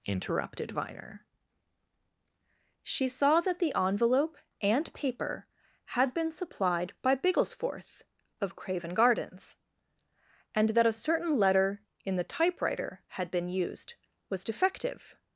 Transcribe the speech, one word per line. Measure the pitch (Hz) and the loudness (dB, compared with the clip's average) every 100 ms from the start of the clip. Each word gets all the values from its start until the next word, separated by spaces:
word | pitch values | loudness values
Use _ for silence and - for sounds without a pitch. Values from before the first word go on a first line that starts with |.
interrupted | - 95 - 170 - - - | -2 -4 -2 -4 -4 -8 -6
Viner. | 180 - - - 208 _ _ _ _ _ _ _ _ _ _ _ _ _ _ _ _ | -4 -6 -10 -14 -18 _ _ _ _ _ _ _ _ _ _ _ _ _ _ _ _
"She | - - 262 | -6 -2 0
saw | - 285 320 | 2 4 4
that | 349 349 | 2 0
the | 320 | 0
envelope | - 185 202 233 254 320 - _ _ | 2 0 2 2 2 0 -6 _ _
and | 202 240 330 | 0 0 -2
paper | - 277 240 - - - _ _ _ | -4 -4 -2 -6 -6 -10 _ _ _
had | - 247 254 | -6 0 0
been | 330 320 | 0 -2
supplied | - 359 - 185 175 175 - | -2 -4 -2 0 0 -4 -2
by | 254 | 0
Bigglesforth, | 269 370 339 196 - - - - - - _ _ _ | 2 2 2 0 -2 -6 -6 -14 -20 -20 _ _ _
of | 190 | -6
Craven | - - 185 165 | -6 -6 -4 -2
Gardens, | 185 240 214 - 190 - - _ _ _ _ _ _ _ _ _ | 4 4 4 -2 -4 -6 -6 _ _ _ _ _ _ _ _ _
and | 214 214 | 0 2
that | 220 226 | 4 4
a | |
certain | 214 - 320 339 | 2 0 0 0
letter | 277 190 190 190 208 _ _ | 2 4 4 2 -2 _ _
in | - | -4
the | 185 | -2
typewriter | 175 - 349 349 - - 190 185 _ | -4 0 0 2 -2 -2 -6 -8 _
had | - 175 | -8 -2
been | 180 175 | -2 -2
used | 185 180 - - - _ _ _ | -2 -2 -4 -8 -10 _ _ _
was | 190 | -4
defective." | - 220 370 - - - - - _ | -2 0 -2 0 -6 -6 -18 -20 _